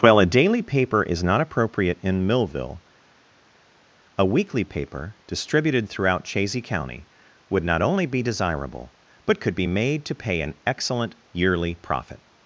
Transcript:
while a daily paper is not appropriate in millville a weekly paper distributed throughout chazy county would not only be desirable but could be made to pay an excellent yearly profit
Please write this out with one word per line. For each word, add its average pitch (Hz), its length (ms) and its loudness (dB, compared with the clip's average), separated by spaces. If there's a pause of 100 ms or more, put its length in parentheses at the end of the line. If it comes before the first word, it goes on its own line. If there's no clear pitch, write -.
while 110 160 8
a 98 80 8
daily 170 380 2
paper 123 400 0
is 85 200 -2
not 95 180 2
appropriate 107 600 -2
in 95 240 0
millville 82 560 -2 (1400)
a 98 80 4
weekly 104 400 0
paper 73 500 -10 (120)
distributed 139 600 0
throughout 92 380 0
chazy 101 360 -2
county 67 460 -6 (420)
would 95 140 0
not 85 180 2
only 175 240 2
be 131 160 -2
desirable 80 720 -4 (340)
but 113 140 0
could 95 160 -2
be 92 100 0
made 117 420 -2
to 147 100 -6
pay 90 260 -4
an 73 140 -6 (100)
excellent 120 500 -4 (160)
yearly 87 440 2
profit - 440 -8 (260)